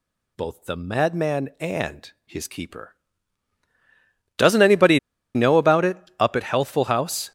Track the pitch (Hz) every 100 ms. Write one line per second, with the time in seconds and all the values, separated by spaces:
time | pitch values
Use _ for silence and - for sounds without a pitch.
0 | _ _ _ - 85 - - 85 87 117
1 | 160 170 156 143 135 _ 165 190 87 71
2 | - _ _ - - - 85 - 53 _
3 | _ _ _ _ _ _ _ _ _ _
4 | _ _ _ - 160 214 196 196 180 156
5 | _ _ _ 120 120 160 156 160 180 185
6 | _ - 117 123 - 123 139 151 123 120
7 | 160 - -